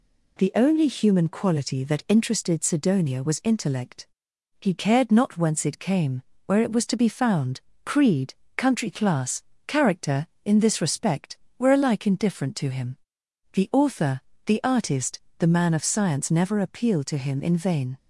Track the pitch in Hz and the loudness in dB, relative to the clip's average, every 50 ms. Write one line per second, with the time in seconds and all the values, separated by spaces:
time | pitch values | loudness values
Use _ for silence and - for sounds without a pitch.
0 | _ _ _ _ _ _ _ - 190 190 - 208 233 294 320 311 320 269 - - | _ _ _ _ _ _ _ 0 0 2 2 2 2 4 4 4 2 0 0 2
1 | - 214 196 180 165 160 - - - 196 165 147 135 - 139 131 131 143 151 151 | 2 4 4 4 2 0 -2 -2 -2 0 0 0 -2 -4 -6 -6 -2 -2 -4 -4
2 | - - 202 226 - - 226 - - - 170 160 - - 185 151 - 185 196 196 | 0 2 2 2 4 2 -4 -4 -2 -2 -2 -2 -2 -2 -2 0 0 0 2 2
3 | 170 139 127 131 131 151 156 - - 226 226 214 - 156 135 127 123 - - - | 0 0 -2 -4 -2 -4 -4 -2 0 -2 -2 0 0 -4 -4 -4 -6 -10 -14 -20
4 | - _ _ _ _ _ _ _ _ _ _ _ - 202 170 - - 196 226 254 | -20 _ _ _ _ _ _ _ _ _ _ _ -4 -4 -4 -2 0 2 2 2
5 | 262 - 214 220 262 - - 170 170 160 156 - - 151 147 _ - 180 196 185 | 4 4 4 4 4 2 -2 -2 -2 0 0 -2 -4 -4 -6 _ -6 -2 0 0
6 | 160 135 127 127 _ _ _ _ _ - 190 214 233 226 220 240 220 - - 214 | 0 -2 -4 -6 _ _ _ _ _ -2 0 0 0 0 -2 -4 -2 -2 0 0
7 | 247 214 - - 254 240 196 156 131 127 127 - _ _ _ _ _ - - 285 | 0 0 2 0 0 0 2 0 0 -2 -6 -8 _ _ _ _ _ -2 0 4
8 | 294 240 165 131 131 - - _ _ _ _ - 240 262 254 - - 294 - - | 4 4 4 2 -2 -6 -10 _ _ _ _ -2 0 0 0 0 -4 -8 -4 -2
9 | 208 202 165 131 127 123 - - _ _ - _ _ - - 294 294 220 175 _ | 0 0 0 0 -2 -4 -8 -10 _ _ -20 _ _ -4 0 2 2 2 2 _
10 | - 151 139 139 160 _ _ _ _ 208 208 214 214 220 - - 180 - - - | -2 -2 -2 -2 -2 _ _ _ _ 2 2 4 4 2 0 0 -2 -4 -4 -2
11 | - 214 147 - - _ - _ - _ _ _ 247 262 277 277 285 262 214 - | -2 -2 -2 -2 -6 _ -20 _ -20 _ _ _ 2 4 4 4 4 2 0 0
12 | - 208 190 - - 196 - - 143 135 - - 151 135 131 131 123 123 131 _ | 0 0 0 2 0 -2 -2 -2 -6 -6 -4 -4 -6 -4 -4 -4 -6 -8 -10 _
13 | _ _ _ _ _ _ _ _ _ _ - 196 190 - - 269 294 277 - - | _ _ _ _ _ _ _ _ _ _ -2 -2 -2 2 2 2 2 2 0 -2
14 | 170 139 131 131 _ - - _ _ - 214 - - 254 262 240 - - 143 131 | -2 -2 -2 -4 _ -18 -20 _ _ -2 -2 0 0 0 0 0 0 0 -4 -4
15 | 123 - - - _ - _ _ 170 165 170 175 175 170 160 156 - - - 220 | -4 -6 -10 -12 _ -20 _ _ 2 2 2 2 2 2 0 0 -2 -2 -2 -2
16 | 202 180 147 139 - - 165 165 185 185 214 208 190 - - - 240 240 208 151 | 0 0 -2 -2 -2 0 0 0 0 0 -2 -4 -4 -4 -6 -4 -2 0 0 0
17 | 135 - 160 143 131 143 135 139 - 175 175 170 165 190 175 143 131 127 131 _ | -2 -4 -6 -6 -4 -4 -4 -4 -2 -2 -2 0 0 -2 -2 -2 -4 -6 -8 _
18 | _ | _